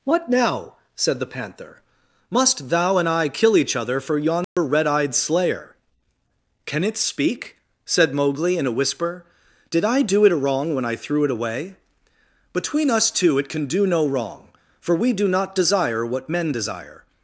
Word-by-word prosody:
"What 335 +2 0
now?" 250 -1 0 0.2
said - - 0
the - - -5
panther. - - -12 0.5
"Must 255 - +3
thou 180 +3 +2
and 175 -2 +2
I 165 -2 +1
kill 225 +11 +3
each 140 - +3
other 125 +2 -2
for 150 +2 -2
yonder 170 +3 -1
red 150 +1 +1
eyed 145 -2 0
slayer?" 170 +7 0 0.9
"Can 150 +4 -2
it 215 +2 -2
speak?" 215 - -2 0.3
said 160 -5 +3
Mowgli 145 +6 0
in 155 - -1
a 130 - 0
whisper. 155 +8 -2 0.4
"Did 165 +4 +1
I 250 +6 +2
do 210 -3 +4
it 205 - +8
a 170 - +1
wrong 140 +3 -1
when 130 -3 -2
I 115 -1 -2
threw 150 +5 -2
it 145 - +1
away? 120 - -5 0.8
Between 300 -1 -1
us 225 -2 +4
two 170 -9 +3
it 140 0 -1
can 155 -1 -4
do 190 +9 +1
no 170 -5 +1
wrong, 130 -7 -6 0.3
for 170 - 0
we 240 +8 +1
do 205 -1 0
not 190 +1 -1
desire 175 - +1
what 130 +5 -5
men 170 -2 -1
desire. 120 -6 -6
165 Hz, 180 wpm, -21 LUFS, 140-195 Hz, 0.9 s, it